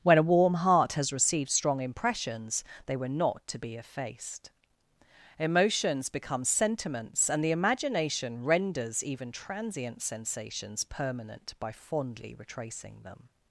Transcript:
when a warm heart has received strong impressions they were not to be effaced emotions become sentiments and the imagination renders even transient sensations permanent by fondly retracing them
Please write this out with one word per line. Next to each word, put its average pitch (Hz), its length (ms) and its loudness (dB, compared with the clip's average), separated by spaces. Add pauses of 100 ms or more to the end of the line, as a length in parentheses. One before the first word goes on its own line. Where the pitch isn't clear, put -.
when 170 140 10
a 156 60 8
warm 175 320 6
heart 170 380 6
has 143 200 -2
received 139 360 0
strong 135 320 2
impressions 123 800 -4 (220)
they 135 100 -4
were 127 140 -4
not 139 380 0
to - 120 -10
be 113 160 -8
effaced - 760 -10 (880)
emotions 170 720 2
become 135 340 -4
sentiments 170 880 0
and 151 140 2
the 160 80 2
imagination 165 920 0
renders 156 600 0
even 131 280 -6
transient 185 680 -8
sensations 107 840 -6
permanent 123 760 -6
by 110 120 -4
fondly 117 640 -6
retracing 113 680 -12
them - 260 -18 (220)